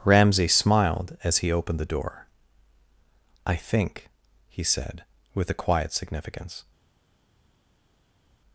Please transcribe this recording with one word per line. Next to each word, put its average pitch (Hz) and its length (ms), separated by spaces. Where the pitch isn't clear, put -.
Ramsay 98 440
smiled 90 760
as 85 160
he 87 120
opened 85 280
the 78 60
door. - 400
"I 87 100
think," - 540
he - 140
said, - 400
with 92 160
a - 80
quiet 80 340
significance. - 720